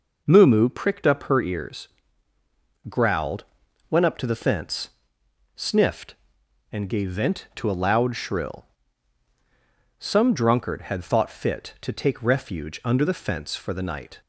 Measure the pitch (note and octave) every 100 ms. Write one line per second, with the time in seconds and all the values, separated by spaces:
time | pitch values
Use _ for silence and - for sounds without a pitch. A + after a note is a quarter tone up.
0 | _ _ - F#3 E3+ G#2+ B2 - G3+ -
1 | D#3+ C#3 - C3+ F2+ E2+ C#2 - - _
2 | _ _ _ _ _ _ _ _ A2+ B2+
3 | A2+ F2 D2+ G2 - _ _ _ _ D#3
4 | F3 - A#2+ A2+ D3 F#2 - - - _
5 | _ _ _ _ _ - - G#3+ C3+ -
6 | - - _ _ _ _ _ G#2+ G2 G#2+
7 | G2 F#2 C3 F#3+ - - A2 F2+ F#2 A2+
8 | B2 A#2 - F2+ D2 - _ _ _ _
9 | _ _ _ _ _ _ _ _ _ _
10 | - G3+ B3+ D3+ A#2 B2 - D#2 - F#2+
11 | - A2+ - - A2 - - - - -
12 | C#3+ - A#2 C3 - E2+ D2+ - A#2 B2+
13 | D3+ F3+ - D#2+ D2 - - F#2 F#2 D2
14 | - -